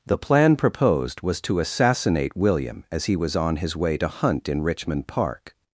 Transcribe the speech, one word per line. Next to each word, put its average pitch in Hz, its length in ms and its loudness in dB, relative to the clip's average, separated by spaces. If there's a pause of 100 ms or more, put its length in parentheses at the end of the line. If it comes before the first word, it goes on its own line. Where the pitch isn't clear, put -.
The - 140 0
plan 151 380 4
proposed 95 640 0
was 87 220 -4
to 87 180 -2
assassinate 87 720 0
William 78 560 0
as 82 140 -4
he 101 120 0
was 82 200 -2
on 82 200 0
his 80 200 -4
way 80 220 0
to 85 100 -2
hunt 85 400 -2
in 76 140 -2
Richmond 78 440 -4
Park. - 480 -6 (200)